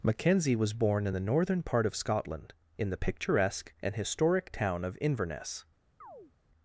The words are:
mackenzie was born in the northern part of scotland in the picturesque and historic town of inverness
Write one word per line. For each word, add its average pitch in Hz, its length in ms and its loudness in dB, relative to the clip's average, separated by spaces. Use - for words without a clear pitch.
mackenzie 156 520 2
was 110 180 0
born 104 320 2
in 98 80 0
the 95 80 -2
northern 165 420 0
part 120 240 0
of 104 100 0
scotland - 580 -4
in 104 120 -2
the 90 80 -2
picturesque - 840 0
and 98 140 -2
historic 160 580 0
town 90 320 0
of 92 160 -4
inverness 101 680 -2